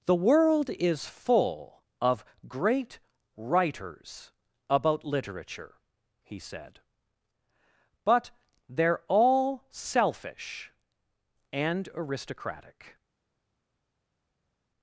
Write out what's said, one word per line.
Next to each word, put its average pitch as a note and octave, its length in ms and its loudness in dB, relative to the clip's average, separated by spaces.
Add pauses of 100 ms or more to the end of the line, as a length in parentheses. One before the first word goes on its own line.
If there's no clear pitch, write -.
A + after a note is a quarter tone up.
"The F#3 100 6
world D4+ 560 4
is E3+ 340 -2
full G2 800 0 (140)
of B2 240 0 (240)
great G#3+ 520 -2 (360)
writers B2 960 -4 (380)
about D3+ 340 2
literature," G2+ 760 -8 (420)
he - 160 -14
said, D#2 440 -14 (1200)
"but A#3 240 4 (400)
they're E3 400 0
all C4 600 2
selfish - 1000 -4 (800)
and E3 440 -2
aristocratic. - 1000 -10 (1900)